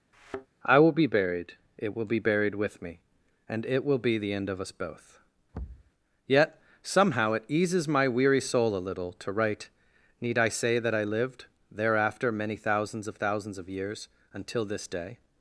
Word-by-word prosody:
I - - +8
will 160 +2 +9
be 160 -1 +3
buried, 90 -5 -1 0.2
it 105 - -6
will 115 - -3
be 110 +1 -1
buried 105 -2 +2
with 105 0 -4
me; 85 -1 -13 0.5
and 110 0 -5
it 130 +1 0
will 140 -2 +2
be 120 -2 +1
the 105 -2 -3
end 100 -1 -4
of 95 -1 -5
us 95 - -7
both. - - -12 1.1
Yet, 155 +4 +4 0.2
somehow, 180 - +3
it 110 0 -2
eases 175 +2 +1
my 135 -3 +3
weary 135 +2 +4
soul 120 -5 +1
a 95 - -4
little 90 -1 -7
to 100 - -9
write... 105 0 -2 0.5
Need 120 0 -1
I 115 -1 +5
say 120 +2 +1
that 115 -1 -1
I 105 - +1
lived, 115 +5 -3 0.3
thereafter, 110 +3 +1
many 105 -1 -4
thousands 105 +1 -2
of 110 - -9
thousands 105 -1 -3
of 95 - -14
years, 95 +2 -7 0.2
until 100 +3 -5
this 105 -1 -7
day? - - -9
110 Hz, 180 wpm, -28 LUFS, 100-125 Hz, 1.1 s, will